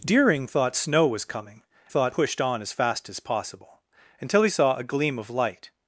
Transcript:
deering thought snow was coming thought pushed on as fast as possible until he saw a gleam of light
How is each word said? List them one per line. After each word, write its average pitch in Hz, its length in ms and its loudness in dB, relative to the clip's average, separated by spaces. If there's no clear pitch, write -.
deering 180 440 2
thought 131 280 0
snow 160 320 2
was 110 180 -2
coming 104 360 -12
thought 127 280 0
pushed - 300 -2
on 123 220 -2
as 101 100 -10
fast 120 360 -2
as 95 100 -12
possible - 600 -8
until 202 240 4
he 214 60 2
saw 135 280 2
a 127 80 -8
gleam 143 340 -2
of 107 120 -10
light 120 400 -4